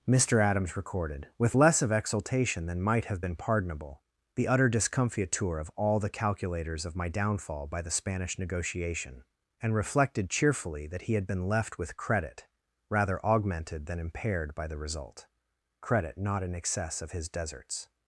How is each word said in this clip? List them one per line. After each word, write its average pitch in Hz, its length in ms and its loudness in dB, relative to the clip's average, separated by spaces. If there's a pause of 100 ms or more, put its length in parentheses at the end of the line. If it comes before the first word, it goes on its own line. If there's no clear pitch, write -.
Mister 127 320 6
Adams 101 360 4
recorded, 78 520 -4 (100)
with 117 180 4
less 156 300 8
of 113 80 2
exultation 107 760 0
than 87 140 -2
might 107 240 2
have 92 160 -4
been 90 160 -2
pardonable, 82 680 -2 (320)
the 123 120 0
utter 131 220 6
discomfiture 107 880 0
of 78 120 -6
"all 104 280 2
the 101 120 0
calculators 85 720 -2
of 82 100 -6
my 87 140 -2
downfall 98 580 -2
by 85 140 -4
the 82 100 -6
Spanish 92 460 -4
negotiation," 85 880 -4 (340)
and 110 160 0
reflected 110 540 2
cheerfully 82 580 2
that 87 160 -8
he 113 120 0
had 98 120 0
been 92 220 -2
left 110 300 0
with - 180 -6
"credit - 500 -2 (440)
rather 101 340 2
augmented 87 600 0
than 85 120 -4
impaired 82 560 -4
by 80 120 -4
the 78 100 -6
result," 76 520 -8 (520)
credit 90 380 0
not 101 260 -2
in 90 140 -4
excess 85 440 -4
of - 120 -10
his 82 160 -6
deserts. 76 600 -8 (200)